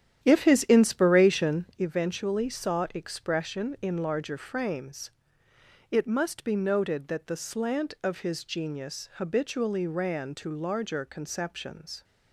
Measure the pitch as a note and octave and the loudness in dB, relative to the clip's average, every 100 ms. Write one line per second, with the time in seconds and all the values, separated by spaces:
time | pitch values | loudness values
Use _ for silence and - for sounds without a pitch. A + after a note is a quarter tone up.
0 | _ _ - D#4 E4 C4+ - A#3 A3 - | _ _ 6 6 8 4 8 8 6 4
1 | F3+ F3+ F#3+ - D#3+ D#3 F3+ - F3+ F3 | 6 8 8 6 0 0 -6 -6 -4 -2
2 | E3+ - G3 G3+ B3 - F#3+ E3+ F3+ E3+ | -2 -4 -4 -2 -4 -6 -4 -2 -4 -8
3 | - - - D#3+ E3 F#3+ A3+ C#4+ F#3+ E3+ | -12 -10 -2 -2 -2 -6 -6 -4 -4 -2
4 | D#3 D#3 D3+ C#3 - B3+ A#3+ C#3+ C3+ C#3 | -2 -4 -4 -10 -8 -6 -4 -6 -8 -14
5 | - _ _ _ _ _ _ _ _ A#3 | -16 _ _ _ _ _ _ _ _ -2
6 | A3 A#3 E4 - - G#3 F#3+ G3+ F#3+ D3+ | 0 -2 -2 -4 -2 0 2 2 0 -4
7 | C#3 D#3+ - E3 - A3 A3+ C4+ D4+ - | -4 -8 -6 -8 -6 -4 -2 -2 -4 -4
8 | F#3+ F3 F3+ E3 - E3+ D#3 C#3+ C3+ - | -6 -4 -6 -6 -8 -6 -6 -6 -8 -12
9 | - - F3 A3 C#4+ C4 A3+ G3+ F3 D#3+ | -14 -10 -2 -2 -2 -4 -2 -2 -2 -2
10 | F#3 D#3+ C3+ D3 E3 D3+ E3+ G#3+ A3 D3 | -2 -4 -6 -8 -8 -6 -4 -4 -4 -6
11 | C3+ - D3 - E3+ - C3 - D#3+ - | -6 -10 -10 -6 -8 -8 -14 -14 -14 -16
12 | _ _ _ | _ _ _